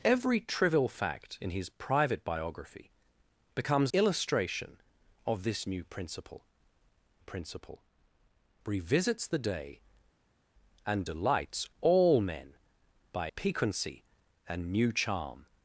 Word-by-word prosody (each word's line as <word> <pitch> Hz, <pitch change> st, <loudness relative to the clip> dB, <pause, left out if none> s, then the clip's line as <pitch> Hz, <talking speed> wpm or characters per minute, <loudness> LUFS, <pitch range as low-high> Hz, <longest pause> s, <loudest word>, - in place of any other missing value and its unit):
Every 250 Hz, -1 st, +5 dB
trivial 175 Hz, -, +3 dB
fact 110 Hz, -, -5 dB
in 95 Hz, -, -5 dB
his 95 Hz, 0 st, -5 dB
private 145 Hz, +2 st, +1 dB
biography 80 Hz, -1 st, -7 dB, 0.6 s
becomes 140 Hz, -3 st, +2 dB
illustration 195 Hz, -3 st, +2 dB, 0.5 s
of 115 Hz, -5 st, -1 dB
this 110 Hz, -2 st, -2 dB
new 95 Hz, -3 st, -5 dB
principle -, -, -10 dB, 0.8 s
principle, -, -, -11 dB, 0.8 s
revisits 150 Hz, -, +1 dB
the 165 Hz, -, 0 dB
day, 85 Hz, -, -5 dB, 1.0 s
and 100 Hz, -4 st, -1 dB
delights 80 Hz, -1 st, 0 dB
all 175 Hz, -3 st, +7 dB
men 70 Hz, -8 st, -5 dB, 0.6 s
by -, -, -3 dB
piquancy -, -, -2 dB, 0.4 s
and 85 Hz, 0 st, -5 dB
new 115 Hz, +3 st, +3 dB
charm. 95 Hz, -, -2 dB
105 Hz, 100 wpm, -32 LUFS, -, 1.0 s, all